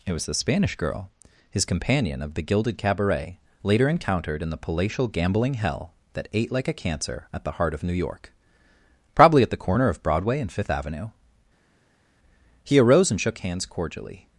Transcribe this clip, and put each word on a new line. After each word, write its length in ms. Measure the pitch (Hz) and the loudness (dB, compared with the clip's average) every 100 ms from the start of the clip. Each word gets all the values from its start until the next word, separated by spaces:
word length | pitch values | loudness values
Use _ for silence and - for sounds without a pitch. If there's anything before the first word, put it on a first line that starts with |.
It 80 | - | -4
was 120 | 80 | -4
the 80 | - | -4
Spanish 420 | 82 - 165 196 | -4 0 0 0
girl, 360 | - 78 - 95 _ - _ _ | -2 -6 -6 -12 _ -20 _ _
his 160 | 104 | -4
companion 560 | - 90 - 139 95 65 | -2 -2 0 0 0 -4
of 120 | 76 | -6
the 80 | 78 | -8
gilded 360 | 78 104 113 95 | 0 0 0 -2
cabaret, 600 | 101 98 101 78 80 90 _ _ | -2 0 0 -2 -4 -16 _ _
later 260 | 98 107 135 | 0 2 4
encountered 540 | 170 - 92 85 76 | 0 -2 -4 -2 -4
in 80 | 82 | -4
the 80 | 78 | -6
palatial 500 | - 82 101 - 123 | -4 -2 -2 -2 -2
gambling 460 | 82 87 104 127 | 0 0 2 0
hell 400 | 127 104 69 78 _ _ | -2 -4 -4 -12 _ _
that 140 | - - | -12 -4
ate 200 | 107 117 | -2 -2
like 160 | 127 135 | -2 -4
a 60 | |
cancer 540 | 160 90 73 - 58 - | -4 -6 -4 -6 -10 -10
at 100 | - | -8
the 80 | 76 | -8
heart 220 | - 82 | -2 -2
of 100 | 76 | -2
New 100 | 87 | -4
York 400 | 90 71 - - _ _ _ _ _ _ _ _ | -2 -4 -8 -20 _ _ _ _ _ _ _ _
probably 300 | - 160 151 | 8 8 10
at 80 | 107 | 4
the 60 | - | 0
corner 340 | - 107 127 | -2 2 2
of 120 | 80 | 0
Broadway 380 | 82 78 98 143 | 0 0 0 -4
and 100 | 135 | -4
Fifth 220 | - 98 | -6 -2
Avenue. 380 | 71 71 78 110 _ _ _ _ _ _ _ _ _ _ _ _ _ _ _ | -4 -4 -8 -10 _ _ _ _ _ _ _ _ _ _ _ _ _ _ _
He 120 | - 139 | 2 6
arose 340 | 117 151 190 | 8 6 4
and 100 | 95 | 0
shook 200 | 113 - | -2 -4
hands 280 | 95 87 - | -8 -6 -8
cordially. 640 | - 80 - 53 64 _ | -6 -6 -8 -14 -16 _